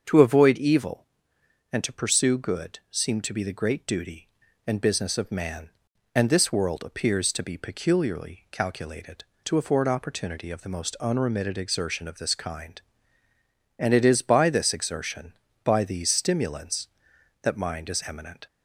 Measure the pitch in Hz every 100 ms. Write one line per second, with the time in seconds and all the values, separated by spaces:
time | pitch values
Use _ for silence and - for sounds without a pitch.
0 | - 156 127 139 139 127 147 151 101 -
1 | _ _ _ _ _ _ _ 117 - -
2 | 117 - 131 127 117 90 82 - _ -
3 | - 110 - 104 98 90 107 135 - 98
4 | 87 82 _ _ _ _ - 107 107 98
5 | 98 - 101 95 82 80 80 _ _ _
6 | _ 123 117 170 - 107 92 82 - -
7 | 113 98 92 - 95 85 - - - 180
8 | 139 80 80 87 _ - 92 - 78 80
9 | - 82 - _ - 160 - 139 135 127
10 | - - 90 82 85 85 95 90 82 -
11 | 120 123 127 107 98 95 90 - 82 -
12 | 82 82 82 - - 80 80 - _ _
13 | _ _ _ _ _ _ _ - 120 120
14 | 123 120 - 120 165 127 - - - 80
15 | - - 85 _ _ _ - 107 98 90
16 | 87 - - 180 95 73 78 - - _
17 | _ _ _ _ 117 101 90 80 82 87
18 | - 78 80 85 - _